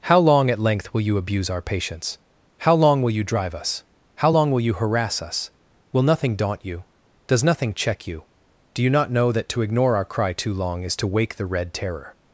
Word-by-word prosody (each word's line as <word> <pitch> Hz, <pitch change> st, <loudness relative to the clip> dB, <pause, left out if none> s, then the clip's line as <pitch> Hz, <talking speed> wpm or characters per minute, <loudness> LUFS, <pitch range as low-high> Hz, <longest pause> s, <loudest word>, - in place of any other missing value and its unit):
How 170 Hz, -, +7 dB
long 145 Hz, -6 st, +6 dB
at 120 Hz, -3 st, 0 dB
length 105 Hz, -3 st, -1 dB
will 110 Hz, -, +2 dB
you 105 Hz, -1 st, 0 dB
abuse 95 Hz, -1 st, -2 dB
our 90 Hz, -1 st, -4 dB
patience? 90 Hz, -3 st, -5 dB, 0.4 s
How 165 Hz, -, +4 dB
long 150 Hz, -5 st, +5 dB
will 120 Hz, -, +2 dB
you 110 Hz, -1 st, -1 dB
drive 95 Hz, -2 st, -3 dB
us? -, -, -4 dB, 0.3 s
How 155 Hz, -, +3 dB
long 155 Hz, -2 st, +4 dB
will 130 Hz, -2 st, +2 dB
you 115 Hz, -1 st, 0 dB
harass 115 Hz, 0 st, -1 dB
us? -, -, -5 dB, 0.4 s
Will 130 Hz, -, +3 dB
nothing 135 Hz, -7 st, +2 dB
daunt 105 Hz, -1 st, -3 dB
you? 90 Hz, -1 st, -10 dB, 0.4 s
Does 130 Hz, 0 st, +3 dB
nothing 145 Hz, -10 st, +1 dB
check 110 Hz, -5 st, -3 dB
you? 80 Hz, -3 st, -9 dB, 0.5 s
Do 120 Hz, -, -3 dB
you 130 Hz, -, +4 dB
not 145 Hz, -2 st, +2 dB
know 120 Hz, 0 st, +3 dB
that 115 Hz, -, -3 dB
to 120 Hz, -, -1 dB
ignore 120 Hz, +2 st, +2 dB
our 100 Hz, -1 st, -1 dB
cry 95 Hz, -, -2 dB
too 105 Hz, +3 st, -4 dB
long 90 Hz, -1 st, -4 dB
is 90 Hz, -, -1 dB
to 105 Hz, -, -1 dB
wake 110 Hz, +3 st, -1 dB
the 100 Hz, -, -5 dB
Red 90 Hz, -1 st, -4 dB
Terror? 90 Hz, -3 st, -7 dB
110 Hz, 225 wpm, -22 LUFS, 95-130 Hz, 0.5 s, How